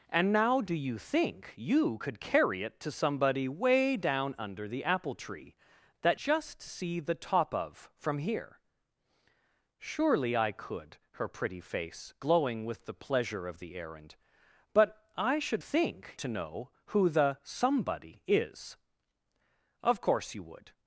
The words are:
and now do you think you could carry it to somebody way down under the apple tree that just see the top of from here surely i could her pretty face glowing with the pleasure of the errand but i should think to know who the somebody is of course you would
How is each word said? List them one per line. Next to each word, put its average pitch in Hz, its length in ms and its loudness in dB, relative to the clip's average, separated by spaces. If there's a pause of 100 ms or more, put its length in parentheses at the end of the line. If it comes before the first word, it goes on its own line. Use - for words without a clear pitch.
and 185 240 4
now 233 280 4
do 185 120 -4
you 135 240 -2
think - 580 -2
you 139 440 2
could 120 220 -6
carry 127 440 2
it - 180 -8
to 156 100 -6
somebody 135 580 2
way 254 480 2
down 139 400 0
under 104 300 -6
the 120 160 -4
apple 160 320 0
tree 78 400 -12 (460)
that 170 180 4
just - 460 -2
see 170 380 -6
the 165 160 -2
top - 380 2
of 82 420 -6
from 147 220 -2
here 160 420 -6 (1200)
surely 160 580 0
i 110 160 2
could 80 460 -10 (140)
her 110 160 -4
pretty 92 320 -4
face - 600 -8
glowing 135 460 2
with 113 200 -6
the - 140 -10
pleasure 110 460 -2
of 90 140 -8
the 87 160 -12
errand 80 400 -12 (580)
but - 420 4
i 240 220 0
should 226 260 -4
think - 600 -2
to 135 100 -4
know 95 420 -4 (180)
who 196 200 4
the 143 340 4
somebody 208 840 -2
is - 500 -2 (1040)
of 233 200 2
course 123 320 0
you 101 80 -10
would - 300 -16 (140)